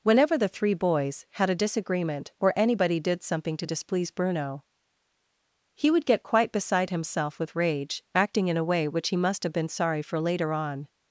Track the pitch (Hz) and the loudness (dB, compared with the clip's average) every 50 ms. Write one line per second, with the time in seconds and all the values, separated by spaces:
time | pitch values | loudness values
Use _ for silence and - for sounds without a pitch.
0 | _ 214 220 247 285 302 330 269 220 190 - - 208 208 202 165 - 180 165 147 | _ 6 6 6 6 4 4 0 0 -2 0 0 0 0 2 2 2 2 2 2
1 | 139 139 139 - - _ - - 196 185 185 170 208 214 - 226 180 - 180 180 | 0 -2 -4 -8 -14 _ -2 0 0 0 2 0 0 0 -2 -4 -2 -2 -2 -2
2 | 175 160 147 143 165 - _ _ 190 190 - 190 214 233 240 196 185 170 170 165 | -2 -2 -4 -6 -10 -12 _ _ 0 2 2 2 2 2 2 2 2 0 0 0
3 | 156 180 175 175 - - 175 160 - 165 156 - 185 156 160 - - - 190 185 | 0 0 -2 -2 -2 -4 -4 -4 -2 -4 -6 -4 -6 -6 -6 -6 -4 -4 -2 -2
4 | 175 - _ - 180 185 180 160 143 139 135 143 _ _ _ _ _ _ _ _ | -2 -4 _ -2 0 0 0 -2 -4 -6 -8 -10 _ _ _ _ _ _ _ _
5 | _ _ _ _ _ _ _ _ _ _ _ _ _ _ _ - - 302 320 339 | _ _ _ _ _ _ _ _ _ _ _ _ _ _ _ 0 2 2 2 2
6 | - - 233 220 _ - - 220 233 226 - 208 - - - 185 185 180 185 165 | 4 2 0 0 _ 0 2 2 2 2 -2 -4 -2 0 0 0 0 0 -2 -4
7 | 160 - - 175 151 147 - - 165 - - 165 175 170 151 143 143 151 - - | -4 -4 -4 -4 -4 -4 -4 -6 -6 -4 -2 -2 0 0 0 -2 -4 -6 -8 -10
8 | _ _ _ 185 202 - - 220 185 180 165 165 160 165 180 170 156 151 147 165 | _ _ _ 0 0 2 0 0 0 2 0 0 0 0 0 0 0 0 -2 -2
9 | 165 - 190 180 180 185 196 - - 170 156 175 160 160 - - 175 165 160 151 | -2 -2 -2 0 0 0 -2 -2 -6 -4 -2 -2 -2 -2 -2 -2 -2 0 0 -2
10 | 151 - - 160 160 170 175 170 165 156 156 156 156 147 143 139 147 - _ _ | -4 -4 -4 -2 -2 -2 0 -2 -2 -2 -2 -4 -4 -4 -6 -8 -10 -14 _ _
11 | _ _ | _ _